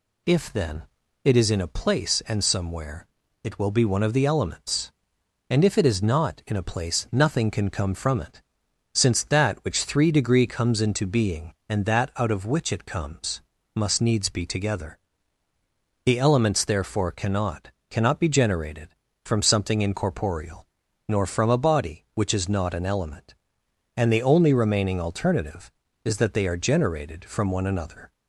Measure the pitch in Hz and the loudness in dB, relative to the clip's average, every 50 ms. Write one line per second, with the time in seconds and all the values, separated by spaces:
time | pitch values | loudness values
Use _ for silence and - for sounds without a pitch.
0 | _ _ _ _ _ - 175 165 - - - 110 87 76 78 78 - _ _ _ | _ _ _ _ _ 0 0 2 0 -4 -4 -4 -4 -4 -6 -10 -12 _ _ _
1 | _ _ _ _ _ 143 127 120 113 104 110 98 90 - _ - - - 202 147 | _ _ _ _ _ 4 6 6 4 4 2 0 0 -2 _ -4 -2 0 -2 0
2 | 101 - - - - - 113 104 98 - - 98 87 85 85 82 78 76 80 85 | -2 -4 -4 -4 -2 -4 -4 -2 0 0 -2 -2 -4 -6 -8 -8 -10 -10 -12 -14
3 | - _ _ _ _ _ _ _ - 113 - - 101 101 101 120 117 104 95 98 | -16 _ _ _ _ _ _ _ -10 -10 -6 -2 -4 0 2 2 2 2 2 0
4 | 107 110 113 131 135 143 156 156 107 82 78 - _ - - - - - _ _ | 0 0 2 2 2 2 2 0 -2 -2 -6 -10 _ -6 -6 -6 -6 -10 _ _
5 | _ _ _ _ _ _ _ _ _ _ 127 139 175 202 - 226 170 131 101 90 | _ _ _ _ _ _ _ _ _ _ 2 4 4 4 4 4 4 4 2 2
6 | 101 110 123 156 160 98 - - _ - 110 98 90 - - 92 82 85 - - | 0 2 2 2 0 -2 -6 -10 _ -6 -6 -6 -6 -6 -8 -8 -6 -4 -4 -6
7 | - - - 123 151 156 - 127 113 107 - 110 104 98 - - 101 95 92 - | -6 -2 2 2 2 2 2 0 0 0 0 -2 -2 -2 -2 -2 -2 -2 -2 -2
8 | - 131 135 104 71 - _ - _ _ _ _ _ _ _ _ _ _ _ - | -2 -2 -2 -2 -4 -8 _ -20 _ _ _ _ _ _ _ _ _ _ _ 2
9 | - 127 113 - - - 143 151 147 110 - - _ 98 - - - - - 139 | 2 4 2 2 0 2 2 2 4 2 0 -4 _ -4 -4 -4 -6 -2 2 2
10 | 151 170 151 151 123 113 127 127 123 110 - - 117 120 117 104 110 107 98 - | 2 4 4 2 2 4 4 4 4 2 0 -2 0 0 2 2 0 0 0 -2
11 | 107 92 98 120 110 98 82 78 80 82 _ _ _ - 110 104 98 110 110 117 | -4 -2 0 0 0 0 -2 -6 -8 -14 _ _ _ -4 -2 -2 0 2 2 2
12 | 127 - _ - 123 110 110 95 95 107 139 165 - - - - - - - 95 | 0 -2 _ -4 -2 0 0 -2 -2 -2 -4 -2 -2 -4 -6 -6 -6 -8 -8 -8
13 | 76 71 82 - - - - - _ _ _ _ _ _ _ 110 104 101 - - | -8 -8 -12 -12 -10 -10 -10 -10 _ _ _ _ _ _ _ -2 -2 0 0 2
14 | 120 117 113 107 95 - - 92 90 - - 95 95 107 107 90 78 76 - _ | 2 2 2 0 -2 -4 -6 -6 -6 -6 -6 -4 -2 -2 -4 -4 -6 -12 -16 _
15 | _ _ _ _ _ _ _ _ _ _ _ _ _ _ _ _ _ _ _ _ | _ _ _ _ _ _ _ _ _ _ _ _ _ _ _ _ _ _ _ _
16 | _ 127 123 120 135 151 151 127 113 107 95 - - - 107 98 92 - - 107 | _ 2 2 4 4 4 4 4 4 2 2 0 -2 0 0 -2 -2 -2 -4 -2
17 | 92 85 - - - 104 98 101 107 98 76 - _ - _ _ _ _ - 117 | -2 -2 -4 -4 -4 -2 -2 0 -2 -2 -6 -8 _ -20 _ _ _ _ -2 0
18 | 113 123 156 - 170 165 139 139 123 107 95 85 78 76 78 80 78 - _ _ | 0 0 2 2 0 2 2 2 2 2 0 -2 -4 -8 -10 -14 -16 -18 _ _
19 | _ _ _ _ _ - 117 104 101 - - 107 101 - 110 107 104 101 98 - | _ _ _ _ _ -2 0 0 2 2 2 2 2 0 0 0 0 0 -2 -2
20 | - 98 - - 110 101 87 78 78 80 80 - _ _ _ _ _ _ _ _ | -4 -4 -4 -4 -4 -4 -4 -6 -8 -12 -16 -18 _ _ _ _ _ _ _ _
21 | _ - 107 101 98 - - - 113 113 123 123 135 160 156 143 98 82 78 - | _ -2 0 0 -2 -2 0 0 2 2 2 2 2 2 2 2 0 -4 -12 -14
22 | _ _ _ 110 104 - - 104 90 87 101 101 92 90 85 85 87 95 101 98 | _ _ _ -2 -2 0 0 -2 0 0 0 0 0 -2 -2 -4 -2 -2 -2 -2
23 | 87 78 71 - _ - - _ _ _ _ _ _ _ _ _ _ _ _ - | -4 -6 -10 -16 _ -20 -20 _ _ _ _ _ _ _ _ _ _ _ _ 0
24 | 120 117 113 113 123 131 147 175 170 151 139 120 113 107 104 101 98 95 92 90 | 2 4 2 2 4 4 4 6 6 6 4 4 4 2 2 2 0 0 -2 -2
25 | 82 85 - - - 180 180 123 80 73 - - - - _ _ _ _ _ _ | -4 -6 -6 -2 -2 0 0 0 -4 -6 -12 -16 -20 -20 _ _ _ _ _ _
26 | _ 117 107 - 117 104 - 110 98 90 85 87 - - 139 160 151 95 80 76 | _ -6 0 0 0 0 0 -2 -2 -2 -2 -2 0 0 2 2 2 0 -2 -6
27 | 73 76 80 87 - - - - 104 95 92 92 95 98 98 90 80 - - - | -10 -12 -14 -16 -16 -10 -4 -2 -2 0 0 -2 -2 -2 -2 -4 -6 -8 -12 -20
28 | - - _ _ _ | -20 -20 _ _ _